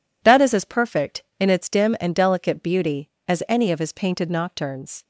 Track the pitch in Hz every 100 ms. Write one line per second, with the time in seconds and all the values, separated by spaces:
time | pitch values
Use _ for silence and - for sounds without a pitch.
0 | _ _ 220 269 269 202 - - 240 208
1 | 185 - _ _ 196 180 - 202 214 226
2 | 175 170 190 185 - 156 170 185 165 143
3 | 135 _ - 180 - 240 220 156 160 -
4 | 190 180 170 170 175 - 143 135 139 -